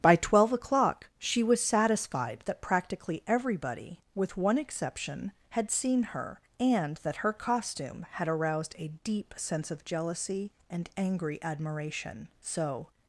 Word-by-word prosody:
By 170 Hz, +1 st, +11 dB
twelve 210 Hz, +6 st, +7 dB
o'clock 260 Hz, +2 st, +3 dB
she 240 Hz, -3 st, +2 dB
was 235 Hz, +1 st, +5 dB
satisfied 220 Hz, -2 st, +2 dB
that -, -, -4 dB
practically 180 Hz, -3 st, -1 dB
everybody, 220 Hz, -6 st, -1 dB, 0.2 s
with 195 Hz, 0 st, -2 dB
one 200 Hz, +6 st, +4 dB
exception, 240 Hz, -7 st, -5 dB, 0.2 s
had 230 Hz, -2 st, -1 dB
seen 255 Hz, 0 st, +3 dB
her, 220 Hz, -, -7 dB, 0.2 s
and 225 Hz, -12 st, +3 dB
that 150 Hz, -2 st, -3 dB
her 215 Hz, +1 st, +1 dB
costume 225 Hz, -5 st, -2 dB
had 175 Hz, -2 st, -2 dB
aroused 160 Hz, -1 st, 0 dB
a 155 Hz, -1 st, -8 dB
deep 210 Hz, -2 st, -3 dB
sense 160 Hz, -1 st, -3 dB
of 160 Hz, -2 st, -7 dB
jealousy 175 Hz, +4 st, -3 dB, 0.2 s
and 175 Hz, 0 st, -6 dB
angry 185 Hz, -6 st, -1 dB
admiration. 155 Hz, -1 st, -5 dB
So -, -, -3 dB
190 Hz, 140 wpm, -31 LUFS, 160-225 Hz, 0.2 s, By